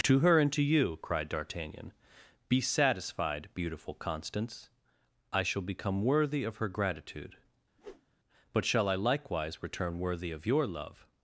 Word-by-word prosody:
"To 135 0 +6
her 170 -2 +8
and 145 -2 +4
to 145 - +3
you!" 145 - +3
cried - - -3
D'Artagnan. - - -6 0.6
"Be 125 - +5
satisfied, 130 - +1
beautiful 85 -3 -6
Constance. 105 +8 -6 0.6
I - - +2
shall 100 - 0
become 95 +1 -3
worthy 145 +3 +3
of 110 -1 -5
her 110 -1 -2
gratitude; 90 - -4 1.2
but - - +2
shall 110 -4 +3
I 95 - +3
likewise 105 - -1
return 85 -1 -4
worthy 90 -1 -3
of 80 -1 -10
your - - +3
love?" - - -10
105 Hz, 145 wpm, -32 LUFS, 90-140 Hz, 1.2 s, her